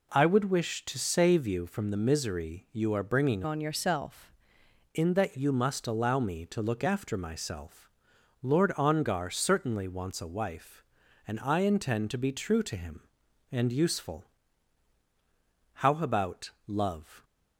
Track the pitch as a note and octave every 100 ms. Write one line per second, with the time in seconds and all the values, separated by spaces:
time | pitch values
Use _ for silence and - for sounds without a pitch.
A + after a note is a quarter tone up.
0 | _ C#3 D#3+ G#3 G3+ F3+ D#3+ - - -
1 | - - F3 F3 A#2 F2+ F2 - G#2 G2+
2 | A2+ D3 B2 F2+ D#2+ F2 _ A2 A2 G#2
3 | G2 B2+ C#3+ G2+ D#3 D#3 D3+ D#3 F#3 D3+
4 | C#3 - - _ _ _ _ _ _ -
5 | E3+ F3+ F#3+ C3 C#3 C3 B2+ - - A2
6 | A#2+ C3+ A2 E2 E2+ - G#2+ A#2+ D#3+ G3
7 | - G2+ E2+ D#2+ - D#2 D2+ - _ _
8 | _ _ _ _ B2+ D#3 F#3+ - C#3+ D#3
9 | C#3 F#2 F2+ - - F#3+ C3+ G#2+ F#2 F#2
10 | F#2 - E2+ F#2+ G#2 D#2+ - - _ _
11 | _ _ - G#2+ C3+ E3 G3+ G3+ C#3 A2
12 | G#2+ B2+ C3+ C3+ - A3+ G#3+ G2 E2+ D2+
13 | _ _ _ _ _ B2+ A#2+ B2+ E3 -
14 | - D#2 - _ _ _ _ _ _ _
15 | _ _ _ _ _ _ _ - C3+ D3+
16 | D3+ A2 F#2 - - _ - G#2 G2+ D#2+
17 | D2+ - _ _ _